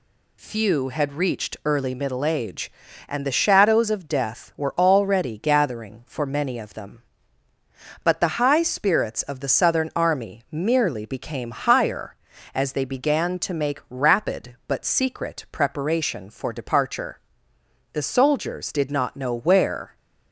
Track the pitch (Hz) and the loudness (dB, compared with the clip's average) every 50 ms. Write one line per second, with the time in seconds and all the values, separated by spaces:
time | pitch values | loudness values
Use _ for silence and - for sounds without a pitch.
0 | _ _ _ _ _ _ _ _ - - - 214 220 208 170 143 131 131 120 151 | _ _ _ _ _ _ _ _ -18 -6 -2 0 2 2 2 2 0 -2 0 0
1 | 147 143 139 147 185 185 139 - - - - - _ 151 147 143 131 131 127 127 | -2 -2 0 -2 0 0 0 -2 -4 -8 -8 -4 _ 0 0 2 0 -2 -2 -2
2 | 139 135 127 123 139 156 165 143 117 98 85 - - - _ _ - - - - | -4 -4 -2 -2 -2 0 0 0 -2 -4 -6 -10 -12 -12 _ _ -20 -20 -20 -20
3 | - - - 143 139 139 127 - - 214 196 190 202 214 220 226 233 202 214 196 | -12 -8 -6 -4 -4 -2 -2 0 2 4 6 6 6 6 6 2 2 2 -2 -4
4 | 175 143 156 135 117 107 113 - - - _ - 143 139 - - 180 185 190 202 | -2 -2 0 0 0 -2 -4 -10 -18 -20 _ -4 -4 -2 2 4 4 6 6 6
5 | 202 196 196 190 165 127 110 107 - 147 147 147 147 131 123 117 113 101 110 113 | 4 2 0 0 0 -2 -6 -4 0 2 4 4 4 2 -2 -10 -10 -14 -16 -20
6 | 120 _ - - 147 135 139 147 147 139 123 117 107 104 - 110 101 101 127 113 | -20 _ -6 -4 -4 -2 -2 -2 -2 -2 -4 -6 -8 -10 -10 -12 -12 -12 -14 -20
7 | _ _ _ _ _ _ _ _ _ _ _ _ _ _ _ _ - - - - | _ _ _ _ _ _ _ _ _ _ _ _ _ _ _ _ -20 -20 -20 -2
8 | _ 170 160 - 180 165 - - 240 254 285 330 339 - - - - 202 170 139 | _ 0 2 2 0 -2 0 2 2 4 4 4 2 0 -4 -2 0 0 2 2
9 | 120 107 - - - - 139 131 139 131 - - 190 170 160 160 160 160 _ - | 0 -2 -4 -8 -6 -6 -8 -6 -4 -2 0 2 2 2 2 2 -2 -2 _ 0
10 | 165 165 156 135 120 92 101 117 _ _ - 151 180 214 247 262 233 170 123 107 | 2 2 0 0 -4 -10 -12 -18 _ _ -6 -4 0 2 2 2 2 0 -2 -4
11 | 107 - 131 123 - - 160 131 123 117 110 - - 233 240 262 220 127 95 69 | -6 -6 -6 -8 -6 -6 -6 -6 -6 -6 -10 -4 2 2 4 4 4 0 -2 -4
12 | - - - _ _ _ - - - - _ 135 139 131 - 139 135 127 135 127 | -8 -12 -16 _ _ _ -20 -20 -20 -8 _ -2 -2 -2 0 -2 -2 -2 -4 -4
13 | - 151 147 156 170 175 180 180 - - 180 156 156 147 143 - _ _ 127 127 | 0 0 0 2 0 -2 -2 -4 -4 -4 -2 -2 -2 -2 -4 -6 _ _ -4 2
14 | 139 151 180 208 - - 90 71 - 123 120 _ _ - 139 - - - - - | 4 4 4 4 2 -4 -6 -6 -10 -14 -20 _ _ -4 -4 -4 -2 -4 -2 -2
15 | 254 254 _ - 127 76 - - - _ - - 151 135 _ 143 139 151 165 165 | -2 -2 _ -6 -8 -8 -8 -12 -18 _ -2 -2 -2 0 _ -4 -2 0 0 0
16 | 147 - - 104 95 101 - - - 123 110 117 - - - 147 135 - - - | -2 -4 -6 -8 -12 -14 -12 -6 -6 -6 -6 -6 -4 0 2 2 2 0 -6 -8
17 | 92 80 - _ _ _ _ _ _ _ _ _ _ _ _ _ _ _ - 151 | -8 -8 -10 _ _ _ _ _ _ _ _ _ _ _ _ _ _ _ -6 -6
18 | 143 - - 247 262 294 294 214 - 117 87 73 71 - - 147 139 131 143 139 | -6 0 4 4 6 6 4 0 -2 -6 -6 -6 -10 -4 -2 -2 -2 0 0 -2
19 | 127 - _ 143 135 123 120 120 120 160 190 196 151 92 87 55 80 - _ _ | -2 -2 _ -6 -4 -2 -4 0 2 4 4 6 4 2 -2 -6 -8 -12 _ _
20 | _ _ _ _ _ _ | _ _ _ _ _ _